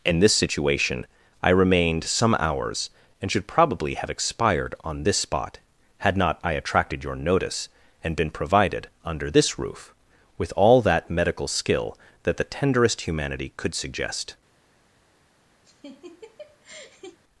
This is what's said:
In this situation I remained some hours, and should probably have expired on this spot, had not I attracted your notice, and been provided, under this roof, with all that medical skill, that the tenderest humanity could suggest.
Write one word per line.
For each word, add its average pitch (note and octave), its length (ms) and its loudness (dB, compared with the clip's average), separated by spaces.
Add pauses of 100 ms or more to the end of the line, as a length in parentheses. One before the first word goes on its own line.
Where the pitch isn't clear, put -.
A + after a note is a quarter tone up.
In E2 160 2
this G#2+ 140 6
situation C#2+ 720 0 (380)
I F2+ 80 4
remained F2+ 540 4
some A2+ 340 0
hours, C2 500 -4 (320)
and G2+ 100 -6
should G2 140 -2
probably G#2 480 0
have - 160 -8
expired D2 640 -2 (100)
on D2+ 220 -8
this G2 140 0
spot, - 420 -6 (380)
had F#2+ 180 0
not F2 260 2
I E2+ 120 -2
attracted D2 500 0
your C2+ 120 -6
notice, E2 520 -2 (340)
and D#2+ 140 -2
been D#2+ 140 0
provided, D#2 580 0 (160)
under D#2+ 260 -6
this - 280 4
roof, - 360 -10 (440)
with F2+ 180 -4
all A2+ 260 8
that E2+ 280 2
medical E2+ 380 0
skill, A#1+ 500 -2 (260)
that F2 140 0
the - 80 0
tenderest B2 560 2
humanity C#2+ 560 -6
could E2 160 -6
suggest. - 600 -8 (3000)